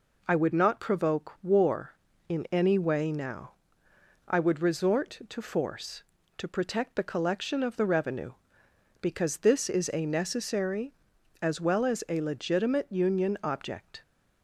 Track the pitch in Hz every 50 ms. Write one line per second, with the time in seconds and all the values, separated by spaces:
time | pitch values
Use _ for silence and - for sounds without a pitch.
0 | _ _ _ _ _ - 175 156 160 160 160 165 180 208 233 - - - 208 175
1 | 175 156 156 151 151 - - _ - 175 196 202 185 151 113 - - - - _
2 | _ _ _ _ _ - 170 156 - - - 175 175 190 196 196 175 165 156 147
3 | 156 160 151 147 139 131 113 - - - _ _ _ _ _ _ _ _ _ _
4 | _ _ _ _ _ - - 175 156 170 165 143 165 175 165 - 185 185 202 262
5 | 294 - - - 247 - - 240 220 - - 180 135 92 - - - - - -
6 | _ _ _ _ _ _ _ - - 180 - 190 180 - - 220 254 _ _ -
7 | 190 - - 180 165 170 196 196 - - 294 277 262 247 - - 214 190 180 160
8 | 151 139 131 123 73 - - _ _ _ _ _ _ _ _ _ _ _ _ _
9 | - 175 - - 180 156 - - - 208 269 277 - - - 185 170 - - 160
10 | 160 151 156 160 185 - - 240 - - - 208 190 185 190 208 240 285 _ _
11 | _ _ _ _ _ _ _ _ - 160 156 - 165 170 180 214 247 262 233 -
12 | - - 165 160 156 151 147 127 - - 170 185 214 240 262 285 277 _ 196 185
13 | 180 190 190 185 185 196 202 - - 156 139 - - - 107 95 _ _ - -
14 | _ _ _ _ _ _ _ _